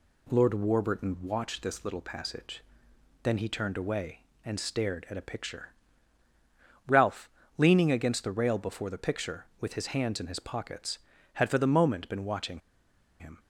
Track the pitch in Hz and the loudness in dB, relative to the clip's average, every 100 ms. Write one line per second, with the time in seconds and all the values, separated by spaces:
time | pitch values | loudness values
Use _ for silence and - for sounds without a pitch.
0 | _ _ - 120 123 104 104 110 107 101 | _ _ 0 4 6 4 2 2 2 0
1 | 98 90 90 110 117 - 95 - 104 90 | -2 -4 -4 -4 -4 -6 -6 -4 -6 -6
2 | - - - - - - - - - - | -8 -10 -8 -10 -12 -16 -16 -20 -20 -20
3 | _ _ 117 110 110 - 104 95 92 107 | _ _ 0 0 -2 -2 -4 -2 -2 -4
4 | 85 - _ _ 117 104 - - 107 87 | -4 -12 _ _ -8 -6 -4 -2 -2 -2
5 | - 95 - - - - - _ _ _ | -8 -10 -8 -10 -10 -12 -16 _ _ _
6 | _ _ _ _ _ _ - - - 135 | _ _ _ _ _ _ -20 -20 4 6
7 | 113 - - _ _ - 156 180 165 127 | 6 0 -20 _ _ 4 6 8 6 2
8 | 123 117 107 98 120 107 98 - 101 92 | 0 -2 -4 0 0 0 -4 -6 -6 -2
9 | - - - 87 - _ 107 - - 139 | -4 -2 -6 -10 -14 _ -6 -6 -4 -2
10 | 120 107 87 90 - 120 - 87 - - | -2 -4 -6 -8 -8 -8 -8 -10 -10 -12
11 | _ _ _ - 120 135 135 151 165 98 | _ _ _ -2 2 4 4 6 4 2
12 | 92 98 98 101 - 85 _ _ _ _ | -4 -6 -4 -6 -6 -12 _ _ _ _
13 | _ _ 80 82 | _ _ -18 -18